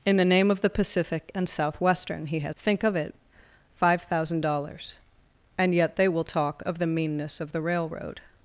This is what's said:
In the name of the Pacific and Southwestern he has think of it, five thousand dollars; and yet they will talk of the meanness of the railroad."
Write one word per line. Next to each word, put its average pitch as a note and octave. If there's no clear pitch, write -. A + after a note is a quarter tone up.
In G3
the F#3
name F#3
of G3
the G#3
Pacific F3
and F3+
Southwestern D#3+
he D#3
has D#3+
think G#3
of G#3+
it, D3+
five F3
thousand E3
dollars; D3+
and F3+
yet E3
they F#3+
will E3
talk D3
of E3
the E3+
meanness D#3
of D#3+
the E3+
railroad." D#3+